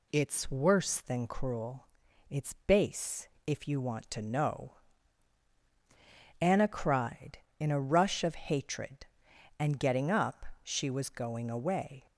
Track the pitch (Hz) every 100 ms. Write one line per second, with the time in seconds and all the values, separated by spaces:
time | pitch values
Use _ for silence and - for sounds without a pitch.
0 | _ 147 139 - - 135 156 196 - -
1 | - 123 117 - 131 117 113 131 _ _
2 | _ _ - 139 - - - 202 151 -
3 | - - - _ - 143 - 143 127 113
4 | - - 107 127 139 - 131 - _ _
5 | _ _ _ _ _ _ _ _ _ _
6 | - - - - 170 196 214 - 170 135
7 | 117 - - - _ _ 151 143 135 165
8 | 151 - 170 - - 143 - - 107 139
9 | - _ _ - - - 147 139 139 127
10 | 143 208 123 - - - - - 143 131
11 | 131 - 117 117 117 117 143 185 - 135
12 | -